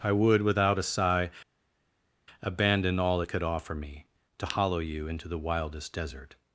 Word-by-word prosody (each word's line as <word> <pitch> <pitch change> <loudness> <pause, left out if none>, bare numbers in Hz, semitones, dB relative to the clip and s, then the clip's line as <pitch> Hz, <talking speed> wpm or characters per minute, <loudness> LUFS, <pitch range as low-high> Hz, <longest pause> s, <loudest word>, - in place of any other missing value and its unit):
I 105 - +2
would, 105 +1 +6
without 100 -1 +4
a - - -1
sigh, 90 -2 +2 1.1
abandon 95 -1 +2
all 90 -1 +2
it 85 - -4
could 90 - -3
offer 80 -1 -3
me, 75 0 -11 0.3
to - - -5
hollow 95 -4 +1
you 75 -1 -5
into 80 +1 -8
the 85 -1 -5
wildest 80 -2 -4
desert. 70 -5 -8
90 Hz, 165 wpm, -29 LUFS, 80-95 Hz, 1.1 s, would